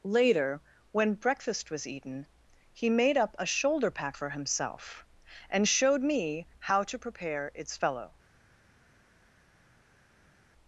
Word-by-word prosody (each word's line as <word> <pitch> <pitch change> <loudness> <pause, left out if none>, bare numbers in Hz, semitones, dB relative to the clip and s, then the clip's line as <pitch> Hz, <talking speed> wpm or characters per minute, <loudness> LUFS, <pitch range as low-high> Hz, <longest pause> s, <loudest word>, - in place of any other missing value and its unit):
Later, 195 - +3 0.3
when 215 0 +3
breakfast 230 - -2
was 150 -3 -5
eaten, 135 0 -10 0.5
he 230 - -1
made 245 +5 +4
up 215 -3 +2
a 185 - -4
shoulder 280 - +2
pack 140 -3 -6
for 145 - -6
himself, 145 -2 -4 0.4
and 200 +2 +3
showed 265 +5 +5
me 170 - -1
how 195 +1 +2
to 225 +6 -7
prepare 160 -11 -6
its 160 - -9
fellow. - - -2
200 Hz, 120 wpm, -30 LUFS, 145-240 Hz, 0.5 s, showed